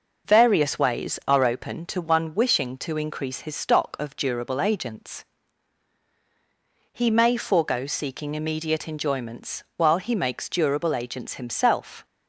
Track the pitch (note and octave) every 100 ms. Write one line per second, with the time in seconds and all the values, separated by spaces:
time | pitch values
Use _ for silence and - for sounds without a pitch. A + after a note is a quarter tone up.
0 | _ _ - G#3+ A#3+ F#3+ C#3+ - C3+ A#2+
1 | - - - C#3 B2 A#2+ - B2 E3+ F#3
2 | E3 D#3+ D#3+ D#3+ B3 - B2+ B2+ - D#3
3 | D3+ - C3+ - - - - A3+ - -
4 | C#3+ - C3+ A#2+ A#2+ C3 F3+ G#3+ A#2 A2
5 | - - - _ _ _ _ _ _ _
6 | _ _ _ _ _ _ _ _ _ -
7 | A#3+ A3 A#3 B3 - F3+ D#3 B2 C#3 -
8 | C#3+ - D3 D3+ D#3 D#3 D#3+ D#3 - D#3
9 | D3+ C3+ A#2 A#2 - - _ - D#3+ F3
10 | A3+ A3+ C3 B2+ - - D3 C#3+ E3 C3+
11 | B2 C3 A#2 - A#2+ - B3 B2+ - -
12 | - _